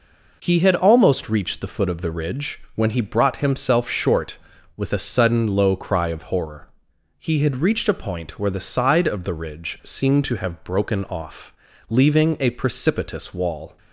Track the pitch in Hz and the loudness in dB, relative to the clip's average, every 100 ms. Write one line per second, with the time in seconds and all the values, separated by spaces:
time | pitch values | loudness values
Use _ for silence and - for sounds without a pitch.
0 | _ _ _ _ - 175 185 185 190 247 | _ _ _ _ 0 4 4 4 6 8
1 | 185 135 - 110 92 - 98 - 92 85 | 6 4 0 0 0 -6 -8 -2 -2 0
2 | 87 82 80 131 143 - - - 110 117 | -4 -4 -4 -4 -8 -10 -12 -2 0 0
3 | 104 113 131 - 143 131 - 120 117 - | 0 2 2 2 -2 0 2 0 0 -2
4 | - 98 80 - - - _ - 101 101 | 2 2 0 -14 -20 -20 _ -8 -4 -2
5 | - - 117 117 110 98 98 95 - 95 | 0 2 2 2 2 2 2 2 -2 -2
6 | 85 82 - 92 78 76 - _ _ _ | 0 -4 -4 -4 -4 -10 -20 _ _ _
7 | _ _ - 151 147 131 175 220 - - | _ _ -2 0 0 2 0 2 0 -2
8 | - 85 80 - 101 92 - - 123 160 | -4 -6 -8 -4 -2 -2 -2 0 2 2
9 | 175 101 90 80 80 76 82 - - - | 0 -2 -4 -6 -6 -8 -12 -10 -8 -2
10 | 135 143 143 110 95 82 - 95 101 101 | 2 2 0 -4 -4 -8 -2 -2 0 -4
11 | 98 87 78 - - _ _ _ - 113 | -4 -6 -8 -14 -20 _ _ _ -2 4
12 | 143 151 156 156 131 - 123 - - - | 4 4 2 2 -2 0 -4 0 0 -2
13 | 87 78 - 87 90 76 78 - _ | -6 -8 -10 -4 -4 -4 -12 -18 _